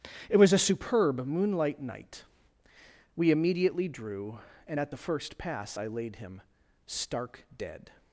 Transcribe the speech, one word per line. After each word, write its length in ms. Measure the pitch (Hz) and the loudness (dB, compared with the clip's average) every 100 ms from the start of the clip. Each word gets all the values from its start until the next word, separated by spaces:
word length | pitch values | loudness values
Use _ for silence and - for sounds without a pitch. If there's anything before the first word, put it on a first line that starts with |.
| - - - | -18 -18 2
It 80 | 202 | 8
was 160 | 196 | 8
a 40 | 190 | 8
superb 680 | - 190 - 240 170 127 | 4 0 2 2 4 0
moonlight 540 | 127 165 202 185 147 - | -2 0 0 0 -2 -2
night. 440 | 131 104 - - - _ _ _ _ - - - _ | -10 -10 -14 -20 -20 _ _ _ _ -20 -20 -20 _
We 160 | - 170 | 0 4
immediately 560 | 156 170 180 180 175 185 | 4 4 4 2 2 -4
drew, 520 | 131 110 98 104 113 - - - | -6 -8 -6 -8 -10 -18 -20 -6
and 120 | 147 | -4
at 160 | 143 | -4
the 60 | 131 | -8
first 420 | - 151 - - | -4 -4 -4 -10
pass 400 | 180 127 101 104 | -8 -8 -8 -8
I 100 | 107 | -6
laid 300 | 113 117 101 | -6 -8 -10
him 260 | 101 95 _ _ _ _ - | -14 -14 _ _ _ _ -12
stark 600 | - - 123 123 - _ - | -10 -6 -8 -8 -14 _ -12
dead." 360 | 90 78 - - _ | -12 -12 -18 -20 _